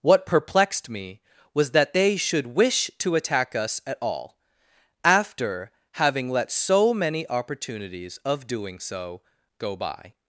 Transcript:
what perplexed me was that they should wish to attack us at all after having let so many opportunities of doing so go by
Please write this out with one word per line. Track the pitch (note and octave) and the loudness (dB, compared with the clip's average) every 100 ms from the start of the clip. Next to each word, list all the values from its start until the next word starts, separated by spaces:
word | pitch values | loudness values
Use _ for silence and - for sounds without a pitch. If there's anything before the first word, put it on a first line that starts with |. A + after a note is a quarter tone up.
what | C#3+ F#3 | 6 4
perplexed | - D#3+ - F#3+ G3 - - | 6 0 2 2 2 -2 -8
me | A2 F#2+ G2 _ _ _ | -10 -10 -14 _ _ _
was | D3 C#3+ | -2 2
that | D3 C#3+ | 2 2
they | F#3 G3 G3+ | 2 2 2
should | - D#3+ A#2+ | 0 -2 -2
wish | B2+ B3 - - _ | 2 2 2 -4 _
to | F#3 | -2
attack | E3 - C#3 B2+ | -2 0 0 0
us | A#2 A2 - | -2 -4 -6
at | - - | -8 -4
all | A2+ D2+ A#1+ _ _ _ _ _ _ _ | -4 -4 -8 _ _ _ _ _ _ _
after | E3+ F#3+ G#3 - A2+ F2+ F#2+ _ _ | 4 4 2 -4 -4 -4 -10 _ _
having | - D3 C3+ B2+ | 0 0 2 -2
let | B2+ A2 | -2 -2
so | - - F#3+ A3 | -4 2 4 4
many | A3+ D#3+ D#3+ D#3+ | 2 -2 -2 -4
opportunities | B2 A#2+ C#3+ - A2 G2 F2+ F2+ - | -4 -4 -8 -8 -8 -8 -8 -10 -8
of | - C#3+ A#2+ | -4 -4 -2
doing | A#2 G2 F#2 | -6 -6 -10
so | - G2 F2+ F2+ _ _ _ _ | -10 -8 -8 -10 _ _ _ _
go | G#2+ | -8
by | F#2+ F2+ - A#2+ _ _ | -4 -6 -6 -16 _ _